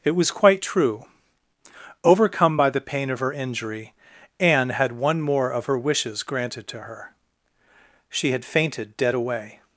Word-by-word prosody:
It 150 +2 +1
was 175 -2 +2
quite 195 -2 +5
true. 115 - 0 1.0
Overcome 175 -4 +5
by 140 -2 +4
the 140 - -2
pain 140 -1 -5
of 130 -1 -4
her 130 +1 -2
injury, 115 -5 -7 0.4
Anne 150 -8 +4
had 125 -1 -1
one 145 +6 -1
more 140 -4 0
of 120 - -5
her 135 -2 0
wishes 125 -5 -2
granted 125 -3 -6
to - - -10
her. - - -15 0.9
She - - -1
had 125 -1 -4
fainted 135 -10 -2
dead 120 +1 0
away. 120 -3 -5
135 Hz, 160 wpm, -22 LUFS, 120-155 Hz, 1.0 s, quite